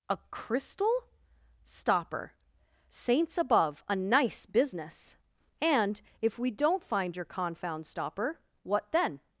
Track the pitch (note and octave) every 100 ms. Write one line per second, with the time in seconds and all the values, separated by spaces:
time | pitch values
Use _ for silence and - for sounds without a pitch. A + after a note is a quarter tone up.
0 | _ G3 _ - - B3 - - G#4 B4
1 | - _ _ _ _ _ - - - F3+
2 | E3+ - - _ _ _ _ _ _ -
3 | - C4 E4 - C4+ A3 D#3+ D3 - G3
4 | F#3+ B3+ A#3+ - - A#3 C#4 F3 D#3 -
5 | - - _ _ _ _ E4 C#4 G3+ G#3
6 | - _ A3 - B3+ G#3 D4 F4+ - G3+
7 | F3+ F3 E3+ - F3 E3 F3 D#3+ D#3 -
8 | D#3 - B3 E4+ _ _ F#3 G3+ _ E4
9 | C#4+ C#3+ _ _